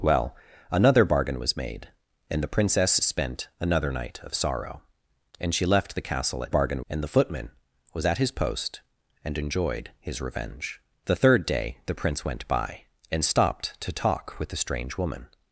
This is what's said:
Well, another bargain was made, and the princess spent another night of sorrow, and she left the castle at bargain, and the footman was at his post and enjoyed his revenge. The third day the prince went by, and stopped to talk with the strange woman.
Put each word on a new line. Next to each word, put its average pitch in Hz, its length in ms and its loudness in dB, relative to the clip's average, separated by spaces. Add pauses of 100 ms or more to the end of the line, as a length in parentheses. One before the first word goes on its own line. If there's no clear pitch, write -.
Well, 67 340 2 (360)
another 117 340 6
bargain 69 340 0
was 60 180 -2
made, 57 320 -8 (400)
and 78 120 0
the - 120 -4
princess 98 400 2
spent - 560 -2 (100)
another 82 320 0
night 60 320 -6
of - 100 -10
sorrow, 64 480 -2 (580)
and 87 140 0
she - 120 2
left 95 280 4
the - 80 -4
castle 65 420 -4
at - 100 -6
bargain, 69 400 2
and 76 140 -2
the 76 100 -6
footman 71 380 2 (440)
was 80 100 -2
at 85 140 2
his 131 140 0
post - 480 -4 (440)
and 73 140 -4
enjoyed 73 520 -2 (100)
his 71 200 -8
revenge. 58 600 -8 (240)
The 139 120 2
third 127 300 6
day 58 400 -2
the 90 80 -4
prince - 300 -2
went 62 240 -6
by, 57 340 -2 (280)
and 80 140 0
stopped - 560 0
to - 120 -6
talk - 460 -2
with 78 100 -4
the - 80 -8
strange 64 400 -4
woman. 85 300 -4 (240)